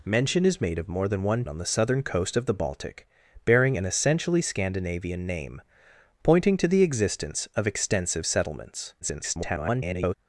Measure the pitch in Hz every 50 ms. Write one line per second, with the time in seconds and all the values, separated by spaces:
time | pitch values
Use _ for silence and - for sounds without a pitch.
0 | _ 95 104 120 135 139 - 175 180 190 180 - 110 85 82 - 80 98 87 92
1 | 95 101 107 95 95 101 110 120 120 - 73 82 90 - - - 110 117 127 135
2 | 98 - - 87 87 - - 120 123 - 107 87 82 69 71 _ - - - -
3 | - _ _ _ _ _ _ - _ - 117 123 131 135 131 90 95 92 - -
4 | - 139 156 165 - 180 175 170 170 - - - 95 95 95 98 92 87 85 87
5 | 87 87 90 90 90 92 90 82 71 60 64 67 _ _ _ _ _ - - _
6 | _ _ _ _ _ - 160 180 - 202 196 180 - 175 190 190 190 165 135 110
7 | 107 90 - - 82 76 78 - - - _ - 104 110 - - - - 113 95
8 | 90 87 - 82 80 - - 98 87 80 76 60 55 - - - - - _ _
9 | - - 76 73 - - - 85 85 - 92 82 76 95 120 127 - 87 90 87
10 | 92 90 92 _ _